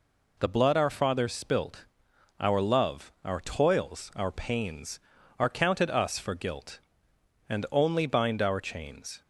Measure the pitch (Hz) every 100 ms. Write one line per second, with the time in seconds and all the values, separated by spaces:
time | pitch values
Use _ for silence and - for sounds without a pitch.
0 | _ _ _ _ 95 117 131 156 147 -
1 | 139 127 120 - - 123 - - - _
2 | _ _ _ _ 101 101 101 127 95 71
3 | - _ - 90 - - 156 180 78 80
4 | - - 95 - - 120 101 76 80 -
5 | _ _ - _ 123 - 170 190 170 127
6 | 95 - - 85 92 73 - - _ _
7 | _ _ _ _ _ 107 - 143 156 165
8 | 156 123 117 110 101 95 - 85 73 60
9 | - -